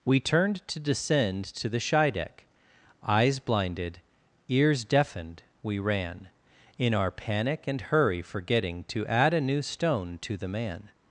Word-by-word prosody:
We 135 +1 +5
turned 180 +8 +2
to 160 - -5
descend 140 -9 +1
to 115 +4 -5
the 120 +2 -1
Scheideck, 155 +2 +1 0.6
Eyes 120 +6 +4
blinded, 90 -8 -2 0.5
ears 140 0 +4
deafened, 85 - 0 0.2
we 105 -2 -3
ran, 95 -2 -3 0.5
In 120 -3 +2
our 95 -3 +1
panic 115 +8 -3
and 135 -1 -2
hurry, 145 - +2
forgetting 90 -3 -2
To 105 -2 -4
add 135 +9 +4
a 165 - +2
new 140 +2 0
stone 130 - -2
to 105 - -5
the 95 - -7
man. 105 0 -6
115 Hz, 145 wpm, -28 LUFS, 95-140 Hz, 0.6 s, We